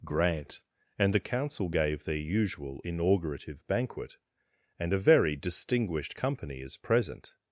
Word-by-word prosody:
Grant, 85 -4 -1 0.4
and 100 -1 +4
the 105 - +5
council 125 -2 -2
gave 75 -3 0
their 80 - -2
usual 75 -5 -2
inaugurative 85 -3 -1
banquet, - - -2 0.6
and 85 +2 -1
a - - +4
very 95 - +6
distinguished 90 - -2
company 125 - -3
is 65 0 -8
present. - - 0
85 Hz, 130 wpm, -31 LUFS, 75-100 Hz, 0.6 s, very